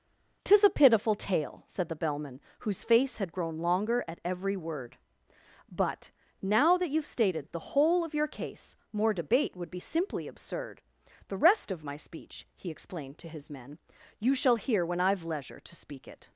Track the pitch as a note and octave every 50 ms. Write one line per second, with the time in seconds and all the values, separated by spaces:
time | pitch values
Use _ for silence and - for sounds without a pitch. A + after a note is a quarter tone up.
0 | _ _ _ _ _ _ _ _ _ - G4 G4+ - F#4+ - - D4 B3 A3+ G3+
1 | - A3+ G#3 G3+ - - F#3+ D#3+ D3 A#2 - - _ - - - F3 D#3 D#3+ -
2 | E3+ D#3 C#3+ D3 D3+ C#3 B2+ C3+ _ - _ _ - G#3+ F#3+ - - - A#3 A#3+
3 | C4+ C4 - - G3+ E3+ - F#3 E3+ E3 D#3+ D#3+ E3 E3+ F3+ F#3 G#3+ A3 A#3 B3
4 | - - E3+ _ _ F3+ F#3 F3+ F#3 G3 G3+ F#3+ D#3 E3 D#3 C#3+ B2 A#2 - _
5 | _ _ _ _ _ _ _ _ _ - - - _ _ F3 E3 F#3 D#3+ - _
6 | - - _ _ _ _ _ _ - F#3+ G#3 A3 C#4 E4 F4+ F4 F4+ D4 C#4 D#4
7 | C#4+ - - - A3 F#3+ F3 - F#3+ _ - F#3 - - - C#4 D4+ E4 F4 F4+
8 | E4 D#4+ - D4 D4+ D4+ - - F3+ C#3 - - - - - _ _ _ - G#3
9 | G#3+ A3 G#3 F#3+ D#3 - A#3 C#4 C#4+ - _ F3+ F3 D#3 - F3+ - - - D#4+
10 | F#4+ - - F3 D#3 C#3 A2+ - - - F#3 D#3+ B2+ A2+ G2+ - _ _ _ _
11 | _ - - - - _ G3 F#3+ B3 E4+ A4 - - - F#3+ D#3+ D#3 D3 C#3+ D3+
12 | - - - D#3 A2+ - - - - _ _ _ - F3+ D#3 - - - F#3 E3+
13 | C#3 C3+ C#3 - - E3 D3+ D#3 - - D3 C3+ A#2+ C3 D3 - _ _ _ _
14 | - - _ _ G#3 B3 C#4 - - C4 A#3+ A3 - - A#3 F#3+ E3+ E3 F3 F3
15 | F3+ F#3+ G3+ F#3 E3 E3 D#3+ D3 C3+ - A#2+ - _ - E3 - - - D3 C3
16 | - - F2+ _ - - _